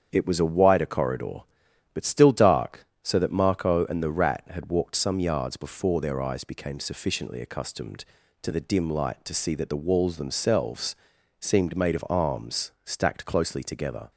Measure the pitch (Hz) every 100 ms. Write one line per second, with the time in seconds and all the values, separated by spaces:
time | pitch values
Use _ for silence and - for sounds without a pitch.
0 | _ 95 90 85 82 82 95 92 78 -
1 | 65 62 50 50 - _ _ _ _ -
2 | - - 147 120 101 71 - - _ _
3 | - 95 87 95 95 92 92 85 - 85
4 | 80 80 80 60 - 87 76 85 - -
5 | 98 95 87 76 64 - 71 - 95 82
6 | 73 65 67 64 - - 73 71 - -
7 | 95 - 62 60 62 67 65 - 58 50
8 | - _ _ _ - 80 - 98 82 76
9 | 67 - - 82 - 73 69 73 80 92
10 | 90 80 69 - - 104 58 - - -
11 | _ _ _ _ - 101 87 82 87 80
12 | - 90 78 62 57 - - _ - -
13 | 90 - - 87 82 - - - 71 57
14 | 55